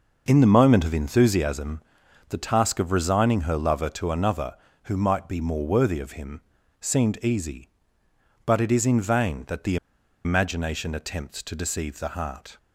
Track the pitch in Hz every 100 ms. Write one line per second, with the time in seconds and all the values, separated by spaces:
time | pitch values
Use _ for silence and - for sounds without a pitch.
0 | _ _ - 139 120 107 135 110 78 80
1 | 73 120 120 98 73 71 73 80 _ _
2 | _ _ _ 82 - 113 110 - 87 95
3 | 82 95 117 113 80 80 78 73 78 -
4 | 87 80 101 104 67 - _ _ - 95
5 | 98 98 - 87 82 78 76 107 131 78
6 | 67 - 69 76 _ _ _ _ - 139
7 | 113 104 120 113 80 65 - _ _ _
8 | _ _ _ _ - 110 113 120 120 120
9 | 98 117 110 69 65 85 - 87 _ _
10 | _ _ 85 90 95 87 80 78 85 78
11 | - 87 69 - - 80 87 - 76 -
12 | 78 90 76 69 - - _